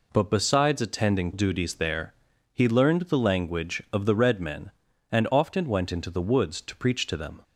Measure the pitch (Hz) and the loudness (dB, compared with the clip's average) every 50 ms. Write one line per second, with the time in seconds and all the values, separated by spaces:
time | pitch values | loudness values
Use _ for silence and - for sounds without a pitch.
0 | _ _ - 107 101 - 113 101 - - - 139 143 147 147 131 120 101 - - | _ _ 0 0 2 2 0 0 2 2 2 4 4 2 0 -2 -4 -6 -2 0
1 | 113 104 101 95 87 87 82 95 104 95 90 92 87 82 - - 85 80 78 80 | 2 2 2 2 0 -4 -2 0 0 0 0 -2 -4 -4 -4 -4 -4 -2 -2 -4
2 | 80 - _ _ _ _ _ _ _ _ _ - 127 117 113 123 131 151 165 175 | -6 -10 _ _ _ _ _ _ _ _ _ 0 2 4 4 4 4 4 2 0
3 | 170 - 160 135 117 101 95 92 87 80 85 82 82 87 - - - _ - 101 | 0 0 0 2 2 2 2 2 0 -2 -4 -4 -4 -4 -8 -10 -8 _ -4 -2
4 | 98 110 104 104 120 127 117 95 87 78 73 73 73 95 _ _ _ _ _ _ | 2 2 2 4 4 2 2 0 -4 -8 -8 -10 -12 -16 _ _ _ _ _ _
5 | _ _ - 113 110 - 127 139 160 - - 190 180 139 104 95 90 - 87 85 | _ _ 0 0 0 2 2 0 0 0 -4 -4 -2 0 0 0 0 -2 -4 -6
6 | - - 87 92 87 98 127 135 101 80 - - _ - - _ - 123 127 - | -6 -4 -4 -4 0 0 2 0 0 -2 -4 -12 _ -14 -14 _ -2 -2 -2 -2
7 | - - 92 76 78 73 76 - _ _ _ | -4 -6 -6 -8 -8 -12 -12 -16 _ _ _